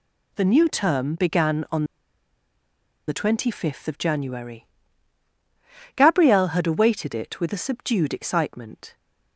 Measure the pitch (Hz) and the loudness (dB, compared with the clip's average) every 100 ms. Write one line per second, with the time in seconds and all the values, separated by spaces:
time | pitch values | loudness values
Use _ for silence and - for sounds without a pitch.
0 | _ _ _ - 185 247 339 - 190 139 | _ _ _ -2 2 4 4 0 0 0
1 | 135 160 170 180 156 151 - 160 151 _ | -2 -2 0 2 0 -2 -2 -2 -4 _
2 | _ _ _ _ _ _ _ _ _ _ | _ _ _ _ _ _ _ _ _ _
3 | - 143 208 220 240 - 160 - - 147 | -8 -4 -2 0 -2 -2 -6 -4 -10 -4
4 | 170 151 135 123 120 113 _ _ _ _ | -2 -2 -4 -8 -10 -14 _ _ _ _
5 | _ _ _ _ _ _ _ - - - | _ _ _ _ _ _ _ -20 -20 4
6 | 285 359 311 196 185 170 165 160 220 220 | 4 6 4 4 2 0 -2 2 2 2
7 | 139 113 - - 170 196 - 247 - 220 | -6 -6 -8 -6 -6 -4 -6 -8 -2 0
8 | 147 147 - 175 156 - 110 - - _ | 0 -2 -2 -2 -2 -8 -14 -16 -20 _
9 | _ _ _ | _ _ _